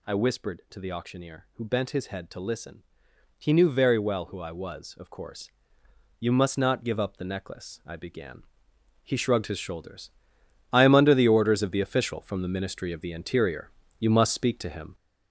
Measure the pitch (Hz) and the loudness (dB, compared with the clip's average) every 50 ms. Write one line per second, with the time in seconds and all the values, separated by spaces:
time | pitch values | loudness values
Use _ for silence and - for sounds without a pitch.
0 | _ - 101 101 113 127 123 - - 107 87 - _ _ - 104 92 92 90 87 | _ -2 0 0 0 0 -2 -2 -8 -10 -10 -10 _ _ -16 -10 -8 -8 -8 -8
1 | - - - 92 87 82 80 78 _ _ _ - 117 104 123 123 131 127 - 143 | -10 -12 -14 -14 -14 -14 -16 -18 _ _ _ -12 -6 -2 -2 -2 -2 -2 -4 -6
2 | - - 104 92 85 - - 92 92 107 117 - - - - - _ _ _ _ | -6 -6 -10 -10 -10 -10 -12 -8 -6 -6 -6 -6 -8 -18 -20 -20 _ _ _ _
3 | _ _ _ _ _ _ _ _ - 151 151 165 180 160 127 131 131 127 120 110 | _ _ _ _ _ _ _ _ -2 2 4 4 4 4 4 4 4 4 4 2
4 | 104 104 98 92 85 - - 92 85 80 82 87 95 90 78 71 - - - - | 2 0 -2 -2 -6 -8 -10 -10 -10 -10 -10 -10 -10 -10 -10 -12 -14 -18 -18 -18
5 | 87 _ - - 87 76 76 - - _ _ _ _ _ _ _ _ - _ _ | -18 _ -12 -12 -12 -12 -14 -18 -20 _ _ _ _ _ _ _ _ -20 _ _
6 | _ _ _ _ 117 120 123 127 135 135 - 135 131 127 131 - 117 117 110 104 | _ _ _ _ -2 0 2 2 2 0 0 -2 0 0 -2 -2 -4 -4 -2 -2
7 | 104 98 _ _ 92 92 95 95 _ - - - - - - - _ - 85 80 | -4 -6 _ _ -10 -8 -8 -8 _ -12 -16 -16 -16 -20 -20 -20 _ -16 -14 -14
8 | 87 87 - 82 73 65 62 - - _ _ _ _ _ _ _ _ _ _ _ | -14 -14 -14 -14 -16 -16 -18 -20 -20 _ _ _ _ _ _ _ _ _ _ _
9 | _ - 135 120 - - 123 117 104 - 101 - - - 90 82 76 - - - | _ -6 -6 -4 0 0 0 0 0 -4 -8 -8 -6 -10 -10 -10 -12 -16 -20 -20
10 | - - _ _ _ _ _ _ _ _ _ _ _ _ - 123 131 135 139 139 | -20 -20 _ _ _ _ _ _ _ _ _ _ _ _ 6 6 8 10 10 8
11 | 143 147 143 131 123 113 110 110 107 107 107 98 104 92 92 98 98 - - 127 | 8 8 6 6 6 6 6 6 6 4 2 2 0 -2 -2 -2 -4 0 -2 -2
12 | 117 - - 76 - - 101 95 92 90 92 92 95 92 - - 95 90 85 80 | -2 -2 -8 -12 -10 -8 -6 -6 -4 -4 -4 -4 -4 -6 -8 -8 -8 -8 -8 -8
13 | - 87 82 82 - - - 123 110 92 78 73 - - _ _ _ _ _ _ | -8 -10 -10 -10 -8 -2 0 0 0 0 -2 -6 -12 -18 _ _ _ _ _ _
14 | 110 113 113 113 113 - - - - 123 117 _ - - - 82 80 - - _ | 0 4 4 4 4 4 0 -2 -2 -2 -2 _ -10 -10 -10 -10 -14 -14 -18 _
15 | _ _ _ _ _ _ | _ _ _ _ _ _